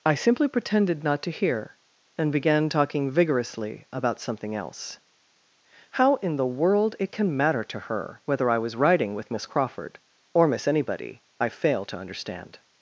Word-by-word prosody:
I 155 Hz, -1 st, +4 dB
simply 240 Hz, -, +3 dB
pretended 210 Hz, -, +1 dB
not 145 Hz, -1 st, +1 dB
to 175 Hz, -, -3 dB
hear, 115 Hz, -8 st, -2 dB, 0.4 s
and 155 Hz, -2 st, +1 dB
began 150 Hz, +1 st, +3 dB
talking 145 Hz, -2 st, +1 dB
vigorously 125 Hz, -9 st, 0 dB
about 125 Hz, -3 st, -1 dB
something 110 Hz, -3 st, -6 dB
else. 105 Hz, -, -8 dB, 0.9 s
How 265 Hz, +2 st, +5 dB
in 180 Hz, -, -3 dB
the 130 Hz, -2 st, +1 dB
world 195 Hz, -, +2 dB
it 195 Hz, 0 st, -1 dB
can 195 Hz, -9 st, -1 dB
matter 140 Hz, -5 st, +2 dB
to -, -, -9 dB
her -, -, -6 dB
whether 135 Hz, -3 st, +1 dB
I 115 Hz, -1 st, +3 dB
was 115 Hz, 0 st, -4 dB
riding 145 Hz, -, +4 dB
with 105 Hz, +1 st, -8 dB
Miss -, -, -5 dB
Crawford, -, -, -3 dB, 0.4 s
or 170 Hz, -1 st, +7 dB
Miss 145 Hz, -, -1 dB
Anybody, 145 Hz, -2 st, -2 dB, 0.2 s
I -, -, +2 dB
fail -, -, 0 dB
to -, -, -8 dB
understand." -, -, -10 dB
150 Hz, 170 wpm, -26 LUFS, 125-175 Hz, 0.9 s, or